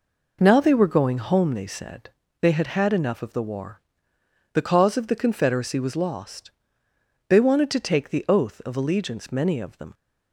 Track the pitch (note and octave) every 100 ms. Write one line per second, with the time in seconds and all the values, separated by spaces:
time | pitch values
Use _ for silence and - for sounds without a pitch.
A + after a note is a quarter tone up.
0 | _ _ _ _ F#3 B3 D4+ C4 F#3+ D#3
1 | C3 B2+ A2 F#3+ E3+ A2+ G2 - - -
2 | - _ _ _ E3+ D#3+ D3 F#3+ G3+ G#3
3 | C3+ A#2 A#2 B2 G#2+ G2+ F#2+ G#2 _ _
4 | _ _ _ _ _ D#3 - F3 G3 B3+
5 | A3+ A3+ A#3+ - C3+ B2+ A#2+ C3+ C3 D3+
6 | F3+ A2 G2 - - _ _ _ _ _
7 | _ _ _ F#3+ B3+ C#4 C#4+ B3+ - D#3
8 | - D#3+ - G3 A#2 _ - B2+ C#3 G3
9 | - A2+ - B2+ F3 C#3+ F#2 _ D#2 F#2
10 | _ _ _